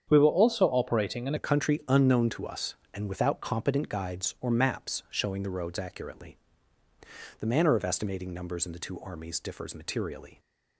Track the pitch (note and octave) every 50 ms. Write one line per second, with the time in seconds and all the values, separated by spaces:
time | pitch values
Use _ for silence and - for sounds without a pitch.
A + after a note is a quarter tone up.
0 | _ - D3+ D3 C#3+ D3+ - E3 G#3 B3 - - G3 D3+ B2 B2+ A#2+ - A#2+ A2
1 | G#2 G2 - A#2+ A#2+ C#3 D3+ D3 - - C#3+ D3 - - D3 D3 - - C3 C#3
2 | C3+ C3 B2+ B2 A#2 A#2 - - F#2+ - - - - - - _ _ _ - G2+
3 | G#2+ G2 F#2 - B2 C3+ - - - - A2+ A2+ - - B2+ C#3+ A2 - - G2+
4 | F#2 F2+ F#2 F#2+ - - - _ - B2 A#2 A#2 C3 C3 - - _ - - -
5 | _ _ - - A#2 G#2 F#2+ G2 G2 G2 F#2 F#2 F2 F2 E2+ - F#2 F#2 - -
6 | D#2+ D2 - - - - - _ _ _ _ _ _ _ _ _ _ _ _ _
7 | - - - - - - - _ A2+ A2 A#2+ D3 F3 D#3+ B2+ G#2+ G2+ F#2 - -
8 | G#2+ G2 G2 F#2 F#2 F#2 F2 F2+ F2+ F2 F2 F2 - F2 D#2+ E2 - - F#2 F2
9 | - F#2+ F2 D#2+ E2 E2 E2 - - G2 - - E2 D#2+ - - D#2 - - A#2+
10 | G2+ E2+ D2 C#2+ C#2 C#2 - _ _ _ _ _ _ _ _